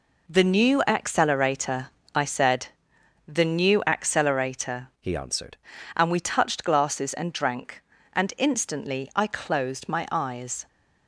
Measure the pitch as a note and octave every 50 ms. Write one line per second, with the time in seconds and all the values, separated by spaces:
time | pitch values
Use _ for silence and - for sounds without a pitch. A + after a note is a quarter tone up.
0 | _ _ _ _ _ - D#3 F#3+ F3+ F#3 F#3 G3+ A#3 B3+ C#4 C#4 - - A3 -
1 | - - - - D#3+ D3+ C#3+ C3+ C3+ C3+ C3+ - - - C3 B2+ C3 - _ _
2 | _ _ - D3 C#3+ - - - C#3 B2+ B2+ B2+ - - _ _ _ _ _ _
3 | _ _ _ _ _ - D3 E3+ E3+ E3 E3 E3+ F3+ F#3+ G#3 G3+ - - - -
4 | - - - D#3+ D3 C#3+ C3+ C3 C3 C3 C3 - - - B2 B2 B2 - _ _
5 | _ F#2+ F2 D2 C2+ C2 - - - - - _ _ - - - - - - -
6 | E3 E3 F3 F3 _ - - - - - - - - F3+ D#3 C#3+ C#3+ D3+ - -
7 | C#3 C#3 - - D#3 F3 - - D3 C3 B2 B2 - - - - _ _ _ _
8 | _ _ _ F#3 F#3 F#3+ - - B3+ D4+ B3+ - - - D#3 C#3 - C#3 C3 C3
9 | C3+ - _ G3 G#3+ G#3+ - - - - E3+ C#3+ C3 B2+ C3+ - - - D#3+ E3
10 | E3 - - E3 C#3+ B2+ B2 B2 B2+ B2 - - - _ _ _ _ _ _ _
11 | _